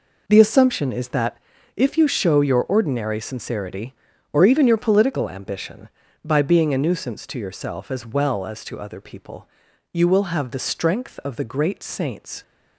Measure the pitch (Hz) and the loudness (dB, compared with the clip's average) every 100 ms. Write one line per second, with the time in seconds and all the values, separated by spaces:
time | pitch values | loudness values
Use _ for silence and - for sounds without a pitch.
0 | _ _ _ 208 214 - 254 - 135 113 | _ _ _ 6 8 6 4 2 -4 -4
1 | 127 135 120 - _ _ _ - 269 - | -4 -2 -2 -4 _ _ _ -2 0 2
2 | 302 - 170 147 143 123 - 208 180 123 | 2 2 2 2 4 2 2 0 0 -2
3 | 107 107 - 127 - 113 95 95 123 _ | -2 -4 -6 -10 -6 -6 -4 -6 -10 _
4 | _ _ _ 190 196 269 254 226 - 208 | _ _ _ 4 6 6 4 2 2 4
5 | 247 147 104 92 98 98 - - 110 _ | 2 0 -6 -6 -8 -8 -8 -14 -20 _
6 | _ _ 151 151 143 170 156 135 151 180 | _ _ 0 0 4 2 4 2 0 -2
7 | - 101 - - 98 - 120 87 - 131 | -4 -10 -8 -8 -8 -8 -8 -8 -6 -8
8 | 117 139 143 104 92 107 - - 104 98 | -4 -2 0 -2 -4 -10 -12 -10 -10 -12
9 | - - - - - _ _ _ _ 170 | -14 -16 -14 -14 -16 _ _ _ _ 0
10 | 175 190 185 165 127 127 - - 165 233 | 2 2 0 -4 -4 -6 -6 -2 0 0
11 | 254 - 143 123 120 139 160 - - - | -6 -8 -8 -6 -6 -2 -2 -4 -12 -6
12 | 151 107 - - - _ _ | -6 -6 -14 -16 -16 _ _